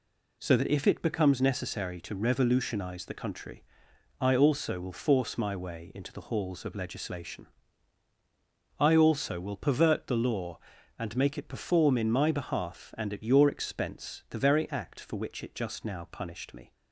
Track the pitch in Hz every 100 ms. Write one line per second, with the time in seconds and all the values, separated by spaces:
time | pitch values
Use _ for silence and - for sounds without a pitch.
0 | _ _ _ _ - 123 131 147 214 -
1 | 165 - 147 127 135 131 123 110 92 90
2 | - 98 113 127 123 127 - 107 92 87
3 | - - 110 90 - - _ _ _ _
4 | _ _ 131 131 147 143 - 90 92 -
5 | - 131 120 - 104 98 90 85 87 101
6 | 95 - - 113 92 92 101 98 92 -
7 | - 87 85 - - _ _ _ _ _
8 | _ _ _ _ _ _ _ - 151 160
9 | 160 147 - 90 98 101 147 127 160 156
10 | - 120 123 104 87 85 - - _ -
11 | 113 107 139 - - 127 - 175 151 123
12 | 110 123 151 147 - 117 87 - - -
13 | 104 101 110 139 147 - - - 87 -
14 | - - _ 113 135 151 - 135 - -
15 | - 104 107 - - - 117 - 107 90
16 | 85 - 87 87 - 60 62 _ _